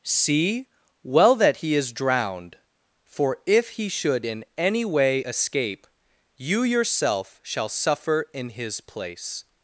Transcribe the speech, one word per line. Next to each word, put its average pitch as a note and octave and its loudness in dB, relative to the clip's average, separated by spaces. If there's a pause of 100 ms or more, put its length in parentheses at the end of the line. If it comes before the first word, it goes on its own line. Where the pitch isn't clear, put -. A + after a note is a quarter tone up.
See F#3 0 (360)
well E3+ 6
that G3 4
he D#3 -2
is C3 0
drowned, A2+ -2 (460)
for C3+ -2
if A3+ 4
he G#3+ -6
should C3 -2
in A2 -6 (120)
any G#3+ 0
way C3+ 2
escape, B2 -4 (500)
you F3+ -2
yourself A3 0
shall A2+ -6
suffer D#3 -2
in B2 -8
his A2 -8
place." - -10 (180)